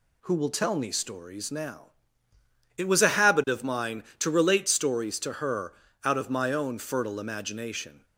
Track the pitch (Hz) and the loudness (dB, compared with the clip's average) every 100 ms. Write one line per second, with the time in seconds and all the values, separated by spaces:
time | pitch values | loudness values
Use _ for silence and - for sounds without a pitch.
0 | _ _ - 175 147 - 220 180 113 - | _ _ -2 0 0 0 0 0 -2 -4
1 | - 95 87 98 - 147 151 92 - _ | -6 -10 -12 -10 -8 -8 -8 -12 -20 _
2 | _ _ _ _ _ _ _ - 190 185 | _ _ _ _ _ _ _ -6 2 4
3 | 196 202 208 160 135 120 131 123 117 113 | 4 6 6 6 2 -2 -2 -2 -2 -6
4 | - _ 165 160 165 196 196 - 143 120 | -12 _ 2 4 4 4 2 0 2 0
5 | 110 - 143 117 147 113 87 _ _ _ | -2 -4 -6 -4 -2 -2 -6 _ _ _
6 | 139 135 117 131 127 147 139 113 - 131 | 0 0 0 0 0 0 -2 -6 -4 -2
7 | 110 104 107 107 101 107 117 107 - 73 | -2 -4 -6 -6 -8 -8 -8 -8 -10 -18
8 | _ | _